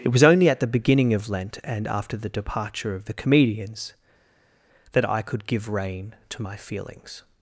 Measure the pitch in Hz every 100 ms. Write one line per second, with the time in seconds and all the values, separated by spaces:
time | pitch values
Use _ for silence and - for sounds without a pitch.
0 | 127 123 151 180 175 131 120 120 113 135
1 | 123 107 107 98 98 - - 110 107 104
2 | - 107 107 107 104 117 101 - 110 92
3 | - - 131 147 123 107 104 110 - _
4 | _ _ _ _ _ _ _ _ _ 127
5 | 117 110 104 113 - 113 107 104 95 92
6 | 98 - _ - 101 101 - 104 - -
7 | - - _ _